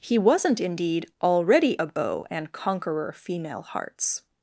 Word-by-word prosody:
He 240 - +2
wasn't 245 - +5
indeed 170 -1 -2 0.2
already 180 - +5
a 160 - 0
beau 150 -1 -4
and 155 0 -6
conqueror 180 -5 -3
female 165 -5 -8
hearts. - - -3
175 Hz, 135 wpm, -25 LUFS, 160-195 Hz, 0.2 s, wasn't